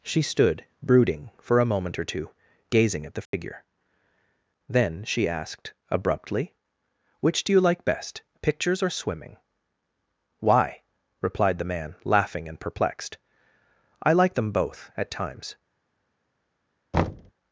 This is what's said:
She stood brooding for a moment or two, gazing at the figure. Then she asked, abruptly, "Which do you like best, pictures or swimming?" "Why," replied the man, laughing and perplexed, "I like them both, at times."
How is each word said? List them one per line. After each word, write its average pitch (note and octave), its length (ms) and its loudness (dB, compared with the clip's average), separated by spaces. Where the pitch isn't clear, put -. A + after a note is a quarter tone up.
She - 200 0
stood F#2+ 420 0
brooding F#2+ 480 4
for A#2+ 200 2
a A#2+ 60 4
moment F#2+ 340 -2
or F2 40 -4
two, - 280 -6
gazing G2 340 2
at D2+ 100 -14
the - 60 -4
figure. - 420 -10
Then G#2 340 0
she G#2+ 240 0
asked, D#2+ 460 -8
abruptly, G2 640 -2
"Which D#3+ 220 0
do - 80 -2
you G3 80 8
like F3 240 2
best, - 380 -4
pictures F3+ 400 -2
or F3+ 100 0
swimming?" - 440 -8
"Why," G#2+ 440 2
replied F#2+ 380 2
the F2 120 -4
man, D#2+ 340 -6
laughing G2+ 420 0
and D#2+ 140 -12
perplexed, - 560 -4
"I D#3 120 2
like F3+ 240 4
them A2 160 0
both, - 440 -2
at - 140 -4
times." - 460 -8